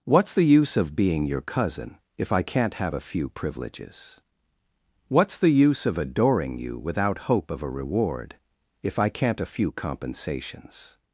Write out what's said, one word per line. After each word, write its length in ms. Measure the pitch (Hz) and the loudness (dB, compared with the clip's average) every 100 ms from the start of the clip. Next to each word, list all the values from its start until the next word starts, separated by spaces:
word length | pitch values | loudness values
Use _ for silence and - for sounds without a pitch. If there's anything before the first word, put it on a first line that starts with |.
What's 280 | - 127 - | 6 4 4
the 140 | - | 2
use 320 | 160 147 147 123 | 6 6 6 0
of 180 | 82 | 0
being 320 | 76 95 80 71 | 2 2 2 0
your 140 | 69 | -2
cousin 560 | - - 98 67 58 - _ - | -4 -2 -2 -4 -12 -14 _ -8
if 160 | 107 | -2
I 120 | 95 | 0
can't 320 | 90 131 113 | 0 -2 -2
have 200 | - 90 | -2 -4
a 60 | 69 | -4
few 280 | - 87 69 | -6 -6 -6
privileges? 920 | - 78 62 60 - - - - - _ _ _ _ _ _ _ _ _ | -6 -6 -6 -10 -10 -16 -16 -20 -20 _ _ _ _ _ _ _ _ _
What's 320 | 135 190 - | 2 2 2
the 120 | 170 | 4
use 360 | 139 143 139 123 | 6 6 4 -2
of 100 | 85 | -2
adoring 640 | 71 69 123 113 67 62 | -2 2 2 2 -2 -6
you 180 | 62 60 | -8 -6
without 540 | 69 82 101 98 - | -6 -2 -2 -2 0
hope 180 | 113 - | -2 0
of 140 | 73 | -8
a 80 | 73 | -6
reward 640 | 67 69 101 101 64 58 - _ _ _ _ | -6 -4 -2 -2 -4 -10 -18 _ _ _ _
if 160 | 98 - | -6 0
I 100 | 104 | -2
can't 320 | - 123 110 | 0 -2 -2
a 60 | 90 | -6
few 240 | - 98 | -2 -2
compensations? 1300 | - 85 67 64 - - 67 - - - - - _ _ | -2 -8 -6 -8 -8 -6 -8 -8 -16 -18 -20 -20 _ _